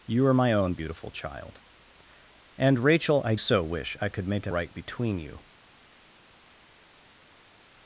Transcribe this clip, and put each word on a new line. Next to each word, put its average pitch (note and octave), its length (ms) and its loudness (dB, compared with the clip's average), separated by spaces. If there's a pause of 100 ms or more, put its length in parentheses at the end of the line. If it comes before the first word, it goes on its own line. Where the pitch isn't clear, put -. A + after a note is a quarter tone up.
You A#2+ 200 2
are C3 80 6
my B2+ 180 4
own G2 220 2
beautiful D#2 380 -8
child; - 500 -12 (960)
and, C3+ 220 4
Rachel, D3 440 4
I A2 140 2
so G2+ 260 2
wish D#2+ 340 -6
I G2+ 120 -2
could G2 160 -6
make G2+ 200 -4
it G2 60 -4
right F2 240 -4
between G2+ 460 -6
you." C#2+ 240 -14 (2500)